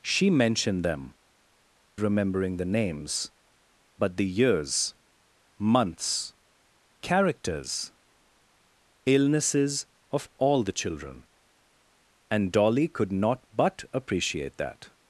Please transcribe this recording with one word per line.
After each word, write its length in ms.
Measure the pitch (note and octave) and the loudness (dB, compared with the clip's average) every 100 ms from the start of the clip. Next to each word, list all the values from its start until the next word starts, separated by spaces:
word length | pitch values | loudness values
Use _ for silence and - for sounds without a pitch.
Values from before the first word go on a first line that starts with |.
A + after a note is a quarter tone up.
She 280 | - - G3 | -2 2 4
mentioned 540 | D#3 A#2 A2+ - F#2 | 4 4 2 0 0
them, 300 | E2+ D2+ C2 - _ _ _ _ _ _ _ | -2 -4 -8 -18 _ _ _ _ _ _ _
remembering 640 | - G#2 G#2 G2 F#2+ F#2+ F2+ | -4 0 0 0 0 -2 -2
the 80 | |
names, 640 | F2+ A2 G2+ D2 D2 - - _ _ _ _ _ _ - | -2 0 -2 -4 -8 -8 -8 _ _ _ _ _ _ -4
but 180 | G2 F2+ | -2 0
the 80 | |
years, 720 | G2 F#2 C3 F2+ C#2 - - - _ _ _ _ _ _ | -2 2 2 2 -2 -4 -4 -8 _ _ _ _ _ _
months, 760 | G#2 B2 G#2 D#2+ - - - _ _ _ _ _ _ _ | 2 4 2 -4 -6 -6 -8 _ _ _ _ _ _ _
characters, 920 | - F3+ G3 - - D#2 C2 - - _ _ _ _ _ _ _ _ _ _ _ | 0 2 2 0 -6 -6 -8 -10 -10 _ _ _ _ _ _ _ _ _ _ _
illnesses 840 | - C3+ C#3 D3+ C#3+ D3 C#3 C#3 - _ _ | 2 4 4 2 2 0 0 -2 -10 _ _
of 180 | C#3+ - _ | -6 -6 _
all 240 | C3+ C#3 | 2 2
the 100 | G2 | 0
children, 520 | - F#2+ D#2 C#2+ B1+ _ _ _ _ _ _ _ _ _ _ _ | -4 -6 -8 -12 -16 _ _ _ _ _ _ _ _ _ _ _
and 200 | G#2+ G2 | 0 2
Dolly 380 | G#2+ G#2+ A#2+ D#3+ | 4 4 4 0
could 240 | - G2+ | -2 -2
not 300 | F#2+ G#2+ B2+ _ | 0 0 -2 _
but 300 | - E3+ - - | 0 0 0 -8
appreciate 680 | C3 - F#2 - D#2+ C#2 - | -8 -4 -4 -2 -6 -8 -6
that. 340 | C#2 - - _ | -8 -8 -20 _